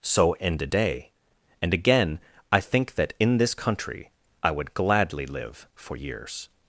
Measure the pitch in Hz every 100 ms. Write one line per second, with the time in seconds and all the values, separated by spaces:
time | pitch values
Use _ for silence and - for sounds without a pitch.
0 | - - 85 82 92 80 69 95 107 62
1 | - _ _ _ _ _ 87 87 123 127
2 | 90 78 - - _ 101 - 131 131 -
3 | - - 110 123 120 - - 104 - -
4 | - _ _ _ 82 76 73 - 95 104
5 | 98 73 67 69 57 - - - - -
6 | 69 57 - - - _